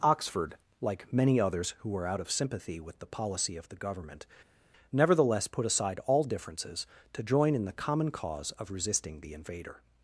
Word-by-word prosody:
Oxford, 155 +1 +2 0.2
like - - -4
many 130 0 +6
others 90 -4 0
who 110 - -8
were 95 -4 -3
out 95 +2 -2
of 95 - -6
sympathy 110 - -2
with 80 +2 -14
the - - -14
policy 95 -2 -2
of 85 0 -13
the - - -14
government, 90 -6 -9 0.7
nevertheless 145 - +5
put 120 - -2
aside 100 -4 +2
all 135 +3 +6
differences 140 - -6 0.3
to - - -6
join 145 +5 +4
in 110 - -1
the 95 - -6
common 150 +5 -1
cause 75 - -6
of 110 -3 -11
resisting 95 -5 -1
the 75 -2 -13
invader. 85 +2 -12
100 Hz, 180 wpm, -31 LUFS, 90-135 Hz, 0.7 s, many